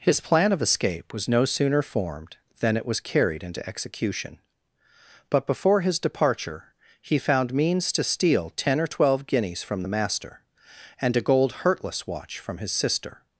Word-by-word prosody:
His -, -, +4 dB
plan 170 Hz, +6 st, +4 dB
of 195 Hz, -, +1 dB
escape 85 Hz, -3 st, +1 dB
was 110 Hz, -2 st, -5 dB
no 120 Hz, 0 st, +4 dB
sooner 140 Hz, +2 st, +2 dB
formed 85 Hz, -, -6 dB, 0.2 s
than 115 Hz, -1 st, +2 dB
it 115 Hz, -, -5 dB
was 115 Hz, -2 st, -2 dB
carried 80 Hz, +2 st, 0 dB
into 90 Hz, -1 st, -9 dB
execution; -, -, -5 dB, 0.9 s
but -, -, +2 dB
before 200 Hz, +1 st, +3 dB
his 180 Hz, -2 st, +1 dB
departure -, -, -2 dB, 0.3 s
he 150 Hz, -, 0 dB
found 130 Hz, -3 st, +1 dB
means 170 Hz, +6 st, +2 dB
to -, -, 0 dB
steal 90 Hz, -, +2 dB
ten 140 Hz, +1 st, 0 dB
or 165 Hz, -, +1 dB
twelve 135 Hz, -2 st, +2 dB
guineas 105 Hz, -10 st, -1 dB
from 100 Hz, -3 st, -5 dB
the 95 Hz, -, -6 dB
master, 105 Hz, +1 st, -3 dB, 0.6 s
and 125 Hz, -1 st, +1 dB
a 120 Hz, -, +3 dB
gold 135 Hz, -1 st, +2 dB
hurtless 185 Hz, +1 st, 0 dB
watch -, -, -8 dB
from -, -, -9 dB
his -, -, -5 dB
sister. -, -, -1 dB
130 Hz, 170 wpm, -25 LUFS, 105-155 Hz, 0.9 s, His